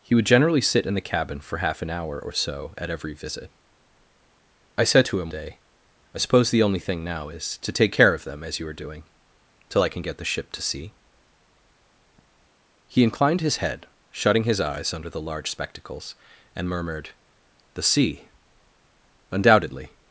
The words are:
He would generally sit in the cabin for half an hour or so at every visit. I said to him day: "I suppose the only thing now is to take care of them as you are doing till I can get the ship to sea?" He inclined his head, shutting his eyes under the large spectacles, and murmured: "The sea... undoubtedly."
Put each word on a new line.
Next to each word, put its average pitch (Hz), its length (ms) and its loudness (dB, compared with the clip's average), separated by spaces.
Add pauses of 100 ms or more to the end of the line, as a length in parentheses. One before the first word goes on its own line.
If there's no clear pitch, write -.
He - 140 2
would 117 100 4
generally 143 360 6
sit - 240 2
in 98 80 -2
the 98 80 -2
cabin 78 380 -4
for 85 180 -8
half 87 240 -2
an 85 80 -6
hour 82 300 -6
or - 120 -8
so 71 460 -6
at 85 120 -6
every 78 240 -6
visit. - 380 -10 (1300)
I - 60 2
said 127 220 4
to 95 160 -4
him 82 80 -6
day: 78 300 -10 (560)
"I - 40 -6
suppose 123 340 4
the 113 100 4
only 98 160 2
thing 85 240 -4
now 82 280 -6
is - 280 -10
to - 140 -8
take 107 200 4
care 104 220 6
of 78 100 -8
them 73 200 -10
as 80 160 -8
you 82 80 -6
are 78 60 -10
doing 78 300 -12 (640)
till 101 140 2
I 87 60 2
can 87 140 -6
get 80 160 -6
the - 60 -10
ship - 280 -6
to - 100 -12
sea?" 82 320 -8 (1900)
He - 160 4
inclined 143 380 2
his 156 160 0
head, - 320 -6 (240)
shutting 110 320 2
his 107 160 0
eyes 76 340 -4
under 82 160 -8
the 80 100 -8
large 78 300 -6
spectacles, - 640 -10 (400)
and 92 140 -4
murmured: 85 420 -6 (640)
"The - 80 -6
sea... 98 440 0 (1080)
undoubtedly." 98 600 4 (200)